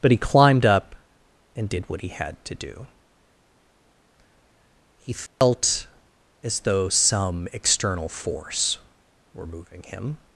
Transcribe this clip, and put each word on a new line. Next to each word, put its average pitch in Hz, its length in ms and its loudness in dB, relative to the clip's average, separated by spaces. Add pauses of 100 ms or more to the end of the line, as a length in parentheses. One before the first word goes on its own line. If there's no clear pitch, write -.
But 131 100 6
he 120 60 6
climbed 139 480 6
up 101 300 4 (600)
and 107 140 -4
did 90 180 -4
what 90 140 -8
he 92 60 -8
had - 380 -8
to - 100 -10
do. - 320 -14 (2000)
He - 140 -10
felt - 760 0 (560)
as - 180 -4
though 98 280 0
some 92 640 0
external 92 560 -2
force - 680 -6 (540)
were 85 120 -14
moving 85 380 -16
him. 113 340 -10 (180)